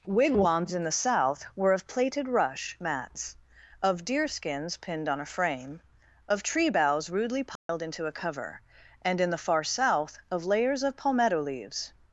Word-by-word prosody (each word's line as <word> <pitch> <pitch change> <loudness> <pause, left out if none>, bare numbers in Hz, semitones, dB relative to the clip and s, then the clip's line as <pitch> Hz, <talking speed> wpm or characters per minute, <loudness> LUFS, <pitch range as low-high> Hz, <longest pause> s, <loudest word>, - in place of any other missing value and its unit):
Wigwams 195 - +4
in 175 -1 -1
the 160 -1 +1
South 150 - +2
were 195 0 +4
of 190 0 -1
plaited 265 +2 -1
rush 250 - 0
mats; - - -5 0.5
of 185 -3 +1
deerskins 175 - -2
pinned 155 -4 -5
on 140 0 0
a 145 - -6
frame; 150 -3 -3 0.5
of 205 -1 +2
tree 325 -1 +3
boughs 150 - +3
rudely 235 +8 -1
piled 165 -8 -7
into 160 0 -5
a 155 - -5
cover, 170 -6 -6 0.4
and 185 0 +1
in 180 -1 +3
the 165 - -3
far 160 -3 +2
South, 155 - +2
of 175 -1 -2
layers 245 +7 +2
of 275 -1 0
palmetto 240 - +3
leaves. 140 -3 -6
180 Hz, 165 wpm, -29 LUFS, 155-245 Hz, 0.5 s, Wigwams